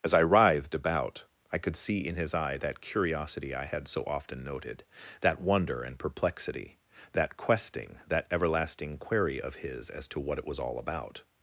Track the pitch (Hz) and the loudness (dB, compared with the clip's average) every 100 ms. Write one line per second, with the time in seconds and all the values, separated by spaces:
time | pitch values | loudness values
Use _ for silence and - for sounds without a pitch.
0 | 85 85 82 104 107 73 71 76 78 82 | 6 6 8 8 8 6 0 -2 0 0
1 | 60 - - _ _ 87 90 80 - 101 | -2 -6 -18 _ _ -2 -2 -2 0 0
2 | 71 82 80 85 76 69 71 - - 110 | -2 -2 -2 0 -2 -2 -4 -6 -4 0
3 | 87 76 76 - 69 65 71 76 71 - | 2 0 -2 -4 -4 -6 -4 -4 -2 -4
4 | - 73 - 67 65 67 62 57 - - | -2 -4 -4 -10 -6 -8 -8 -12 -16 -20
5 | - - 92 80 92 98 78 62 62 65 | -18 2 2 2 4 4 4 -2 -6 -6
6 | 76 - 87 - - 65 50 _ _ - | -6 0 0 0 -6 -6 -10 _ _ -20
7 | - - 76 - - 110 - 62 50 - | -4 -2 -2 -2 2 2 2 -4 -10 -16
8 | - 80 - 87 85 80 80 - 76 76 | -2 -2 2 2 4 2 0 -4 -6 -8
9 | - 110 85 67 69 - 69 64 - 73 | -2 2 2 0 -6 -6 -8 -6 -8 -8
10 | 73 76 69 69 73 71 62 60 - 80 | -6 -4 -2 -4 -4 -4 -4 -4 -4 -6
11 | 55 - _ _ | -8 -14 _ _